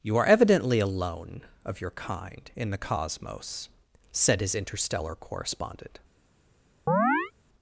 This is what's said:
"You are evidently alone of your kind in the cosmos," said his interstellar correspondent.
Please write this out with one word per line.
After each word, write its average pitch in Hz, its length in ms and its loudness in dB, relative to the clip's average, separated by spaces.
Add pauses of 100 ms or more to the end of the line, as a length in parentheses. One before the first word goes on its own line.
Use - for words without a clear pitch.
"You 107 140 0
are 117 80 4
evidently 202 540 6
alone 87 640 -2 (200)
of 95 160 -8
your 90 120 -6
kind - 640 -10
in 113 160 -4
the 98 60 -2
cosmos," - 880 -6 (460)
said 107 260 4
his 98 160 -2
interstellar 90 640 -4
correspondent. - 800 -8 (1600)